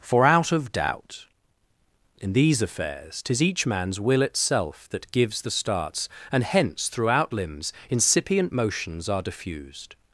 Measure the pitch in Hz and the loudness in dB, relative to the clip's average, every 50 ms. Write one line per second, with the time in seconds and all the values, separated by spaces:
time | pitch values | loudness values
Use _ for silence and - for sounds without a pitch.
0 | - - 127 120 127 139 165 170 160 - 175 160 139 117 - 87 73 65 62 - | -2 4 4 6 6 8 6 4 4 2 0 0 -2 -2 -4 -2 -2 -2 -4 -6
1 | _ - - - - _ _ _ _ _ _ _ _ _ _ _ _ _ _ _ | _ -18 -18 -18 -18 _ _ _ _ _ _ _ _ _ _ _ _ _ _ _
2 | _ _ _ _ - 98 95 127 147 160 151 110 107 87 - - 87 76 71 69 | _ _ _ _ -6 0 4 4 6 6 4 2 0 -2 -2 -4 -4 -4 -4 -8
3 | 71 80 - - - - 127 117 156 185 185 - - 127 104 92 90 95 95 104 | -14 -14 -14 -12 -4 -2 0 2 2 2 2 0 0 0 0 0 0 -2 -4 -2
4 | 104 120 135 131 135 - - - - - 143 113 90 76 - - - - - 95 | 2 2 4 4 2 0 0 -2 0 2 2 0 0 -2 -6 -14 -12 -10 -10 -10
5 | - - - 127 120 110 107 - - 110 - - - 113 101 87 78 78 - - | -8 -2 2 2 2 2 0 -8 -6 -4 -4 -4 -2 -2 -2 -2 -2 -4 -6 -8
6 | - - - - - - - 127 117 - - 190 156 95 - - - - - 123 | -8 -8 -10 -20 -8 -2 -2 0 0 2 2 2 2 2 -2 -6 -8 -6 -2 0
7 | 113 113 123 143 160 - 123 104 92 82 73 73 80 - - - - - 131 120 | 2 2 2 2 0 0 -4 -4 -4 -6 -8 -8 -10 -10 -10 -12 -6 -4 0 2
8 | - - - 175 170 - 196 196 185 175 - 123 117 110 - - - 90 82 82 | 2 4 2 2 2 2 0 0 0 0 0 0 0 0 -2 -4 -8 -8 -8 -6
9 | 82 104 101 95 87 95 - - - 92 82 73 71 67 - - - - - _ | -4 -2 -2 -2 -2 -6 -8 -8 -8 -8 -8 -8 -10 -14 -16 -18 -18 -18 -20 _
10 | _ _ | _ _